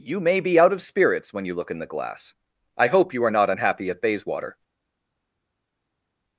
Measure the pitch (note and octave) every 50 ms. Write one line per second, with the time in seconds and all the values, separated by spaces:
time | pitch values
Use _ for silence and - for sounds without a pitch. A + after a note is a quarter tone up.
0 | _ A#2+ D#3+ G3+ E3 E3 F#3+ F#3+ D#3 F#3 F3 D#3+ E3+ F#3 G3 F3 - - _ G3+
1 | F3+ B2+ - D#2+ - - - G2+ F#2+ F2+ F2+ F2 E2+ - F2+ E2 D#2+ D2 D#2 D2
2 | B1+ A#1 G#1 - - - _ _ _ _ _ _ _ _ _ - A#2+ B2 E3+ F#3+
3 | E3+ - C3 B2 A#2 A2+ G#2+ G#2+ G2+ G2 F#2+ G2 A#2+ G2+ F#2 - G2 F#2 F2+ -
4 | - A2 G#2+ G2 - F2 D2+ D#2 C#2+ - - _ _ _ _ _ _ _ _ _
5 | _ _ _ _ _ _ _ _ _ _ _ _ _ _ _ _ _ _ _ _
6 | _ _ _ _ _ _ _